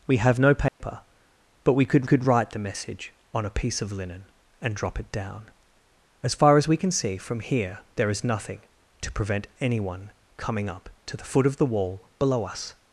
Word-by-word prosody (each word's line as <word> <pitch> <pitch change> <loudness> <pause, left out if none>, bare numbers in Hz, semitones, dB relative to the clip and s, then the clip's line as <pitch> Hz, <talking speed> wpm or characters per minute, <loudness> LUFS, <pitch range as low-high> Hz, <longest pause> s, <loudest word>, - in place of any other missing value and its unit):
We 135 -2 +5
have 125 0 +4
no 140 +2 +8
paper, 135 -1 -4 0.6
but - - +6
we 135 +1 +5
could 130 +1 +3
could 130 0 +3
write 120 -5 +4
the 115 - -8
message 100 -2 -8 0.2
on 115 -2 -2
a 100 - -5
piece 120 +1 -2
of 105 -3 -6
linen 95 -1 -9 0.4
and 120 -5 -2
drop 100 -1 -5
it 110 - -11
down. 110 +1 -9 0.7
As 125 -2 0
far 145 -1 +8
as 150 +1 +5
we 160 0 +4
can 185 +3 0
see, 95 - 0
from 115 +5 -6
here, 105 -5 -2 0.2
there 105 - +1
is 105 +3 -3
nothing 110 -5 -3 0.4
to - - -7
prevent 105 -2 -3
anyone 105 -6 -3 0.3
coming 105 -3 -4
up - - -11 0.2
to - - -8
the - - -16
foot 135 0 +3
of 140 0 +1
the 155 - +3
wall 95 -5 -3
below 130 -6 +2
us." 90 - -8
115 Hz, 205 wpm, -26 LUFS, 100-130 Hz, 0.7 s, no